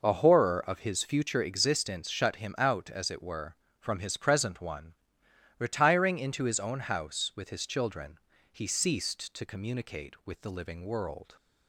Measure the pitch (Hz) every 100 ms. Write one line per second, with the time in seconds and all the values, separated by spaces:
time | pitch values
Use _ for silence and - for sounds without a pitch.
0 | 107 101 151 175 98 87 - 95 113 92
1 | - 143 147 131 85 - 135 151 - 90
2 | - - 117 - 107 - 135 104 - -
3 | 90 90 87 82 76 - _ _ - 98
4 | 95 - - 147 107 87 87 76 82 _
5 | _ _ _ _ _ _ 120 - 151 180
6 | 185 175 135 131 123 107 101 135 120 92
7 | 78 - - - 92 98 - 139 117 82
8 | 73 78 _ _ _ - 104 - 185 117
9 | - - - - 113 95 107 123 - 78
10 | 69 - - 87 107 90 87 85 90 113
11 | 87 73 - - _ _